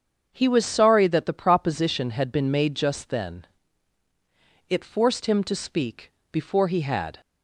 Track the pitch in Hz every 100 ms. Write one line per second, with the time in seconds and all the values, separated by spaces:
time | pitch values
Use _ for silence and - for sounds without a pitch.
0 | _ _ _ - 262 240 - - 220 220
1 | 190 160 - 151 185 175 175 151 160 -
2 | 123 113 135 147 135 143 151 139 147 143
3 | - 120 90 87 - _ _ _ _ _
4 | _ _ _ _ _ _ _ 180 - -
5 | 233 - - 208 190 196 - 175 123 -
6 | - _ _ 156 - 196 190 180 139 113
7 | 80 - _ _